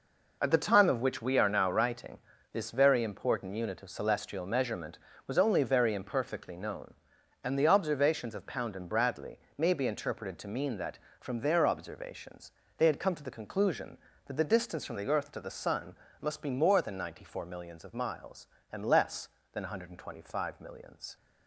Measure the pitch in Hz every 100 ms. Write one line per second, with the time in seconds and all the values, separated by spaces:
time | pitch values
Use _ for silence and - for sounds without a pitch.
0 | _ _ _ _ 135 151 - 214 190 120
1 | 127 123 120 131 104 104 95 95 123 120
2 | - - _ - _ 113 - 117 139 127
3 | 113 98 131 110 95 104 113 92 92 -
4 | 107 101 - 98 92 117 123 101 80 -
5 | - - - 139 214 185 120 127 120 101
6 | 101 135 120 101 - 87 104 87 - -
7 | _ _ _ _ 127 139 151 202 160 139
8 | 147 160 117 104 - 131 120 95 87 110
9 | 123 - 69 - _ - 165 156 127 104
10 | 131 117 101 87 101 117 143 104 82 -
11 | - _ - 120 135 170 139 87 85 76
12 | - - - - - _ _ _ 160 143
13 | 196 156 143 - 104 190 202 139 67 -
14 | - _ - 135 151 226 233 147 - 107
15 | 104 147 - 107 90 - 175 127 85 -
16 | - - 147 - 147 127 165 196 135 95
17 | 87 82 95 98 87 90 87 82 95 117
18 | 123 85 62 - - _ _ 104 107 156
19 | - - - _ _ 104 95 101 87 90
20 | - 82 - 101 87 80 80 - - -
21 | - - _ _